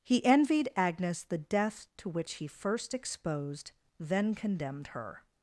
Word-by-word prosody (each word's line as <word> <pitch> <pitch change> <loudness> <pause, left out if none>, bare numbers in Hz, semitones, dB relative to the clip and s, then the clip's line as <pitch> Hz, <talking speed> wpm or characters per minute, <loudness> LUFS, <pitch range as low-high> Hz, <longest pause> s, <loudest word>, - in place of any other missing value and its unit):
He 250 -1 +3
envied 290 +2 +7
Agnes 175 -2 0
the 175 - -3
death 210 +7 -1
to 195 - -8
which 165 -2 -4
he 155 - -7
first 205 - -3
exposed, 145 - -5 0.3
then 195 +6 +1
condemned, 150 -10 -4
her. - - -10
190 Hz, 145 wpm, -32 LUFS, 160-220 Hz, 0.3 s, envied